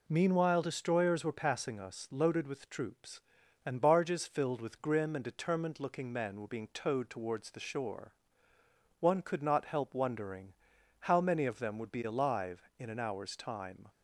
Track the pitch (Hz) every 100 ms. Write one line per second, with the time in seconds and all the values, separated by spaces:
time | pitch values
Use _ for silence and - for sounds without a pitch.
0 | _ 156 190 185 180 175 165 - - 170
1 | 175 170 151 - 151 123 - 107 95 -
2 | - 135 160 165 131 139 - - 110 -
3 | - - _ _ _ _ - 127 147 165
4 | 170 170 - - 131 120 113 - 151 156
5 | 156 151 120 - - 165 165 156 139 -
6 | 127 120 107 101 104 117 107 - - 135
7 | 120 117 113 113 - - - 147 123 95
8 | 104 _ _ _ _ _ _ _ _ _
9 | 165 185 - 147 147 147 - 151 131 127
10 | 131 113 101 95 95 _ _ _ _ _
11 | - 175 180 165 135 110 117 107 113 123
12 | 113 117 139 113 92 90 _ _ 120 113
13 | 113 98 98 - - 107 95 95 - _